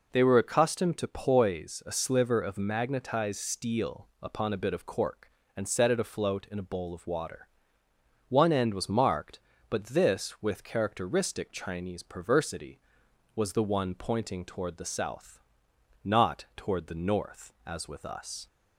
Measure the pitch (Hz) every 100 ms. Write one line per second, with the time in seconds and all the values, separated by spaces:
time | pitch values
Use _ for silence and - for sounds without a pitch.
0 | _ 127 127 123 - - 160 - 180 -
1 | - - - 127 107 82 - - - -
2 | - 127 123 117 90 98 101 110 123 135
3 | - 113 104 101 - - 120 113 85 -
4 | - _ - - 107 101 98 87 - -
5 | 90 - _ _ _ - 98 - 120 117
6 | 110 - 101 98 - 104 95 92 87 87
7 | - 85 80 - - _ _ _ _ _
8 | _ _ _ 127 170 143 117 98 87 104
9 | 131 78 - - _ _ _ 110 98 143
10 | 160 92 - - 104 92 - 117 107 -
11 | 92 170 185 - 82 - - 90 90 87
12 | - 92 87 143 - 87 69 - _ _
13 | _ _ _ - 101 - 104 98 95 90
14 | - 113 104 92 87 - 90 82 95 -
15 | 85 57 - - _ _ _ _ _ _
16 | 95 110 98 71 - - - 92 80 82
17 | 90 104 - - - _ - 85 - -
18 | - - - - - _ _